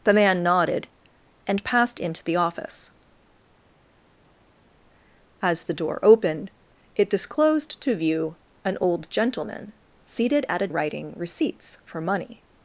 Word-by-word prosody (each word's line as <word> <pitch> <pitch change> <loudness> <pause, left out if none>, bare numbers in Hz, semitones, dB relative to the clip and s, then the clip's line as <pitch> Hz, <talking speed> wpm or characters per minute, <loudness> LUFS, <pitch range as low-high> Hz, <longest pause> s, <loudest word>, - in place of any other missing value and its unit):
The 205 - +6
man 195 -4 +5
nodded 175 -1 +2 0.6
and 200 0 -1
passed 240 0 +2
into 165 -2 -4
the 165 - -1
office. 170 -1 -2 2.5
As 175 -3 +1
the 170 - -4
door 155 0 -4
opened, 195 -5 +6 0.5
it 205 - +3
disclosed 305 +8 +1
to 250 -5 +1
view 160 0 -1 0.3
an 190 -1 -2
old 170 -3 -1
gentleman 220 -2 -3 0.3
seated 260 +4 +1
at 175 - -1
a 195 - 0
writing 150 -3 -4
receipts 175 - -1
for 165 - -9
money. 200 +7 -4
190 Hz, 125 wpm, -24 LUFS, 170-230 Hz, 2.5 s, The